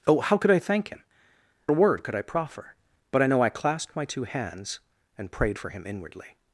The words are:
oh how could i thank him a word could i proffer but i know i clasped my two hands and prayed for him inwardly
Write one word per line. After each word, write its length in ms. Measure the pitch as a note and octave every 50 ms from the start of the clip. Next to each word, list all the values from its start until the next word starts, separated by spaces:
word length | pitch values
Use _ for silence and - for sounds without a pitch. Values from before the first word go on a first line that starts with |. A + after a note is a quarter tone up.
| _
oh 120 | - D#3 C#3
how 180 | - - G#3
could 140 | G3+ - G3
i 80 | G3 F3
thank 300 | - - G3+ G#3+ - -
him 140 | - - _ _ _ _ _ _ _ _ _ _ _ _ _ -
a 80 | D3 D#3
word 240 | G3+ G3+ C3 F2+ -
could 120 | - G#2
i 60 | G2+
proffer 540 | G#2+ - - E3+ D#3+ D3 - - - - - _ _ _ _ _ _ _
but 100 | - C3
i 60 | C3+
know 160 | C3 C3+ B2+ B2
i 80 | A2
clasped 440 | - - - D3 D#3 E3 - - _
my 100 | E3 D3
two 180 | - - C3+ B2
hands 560 | - - C3+ A#2 E2+ E2+ F#2 G2+ - - - _ _ _ _ _ _ _ -
and 120 | G2+ F2+
prayed 280 | - - A#2+ G#2+ G2+
for 140 | - - F2+
him 140 | - G2+ E2+
inwardly 520 | F#2+ G2+ G2 F2 D#2 - F#2 - - _ _ _ _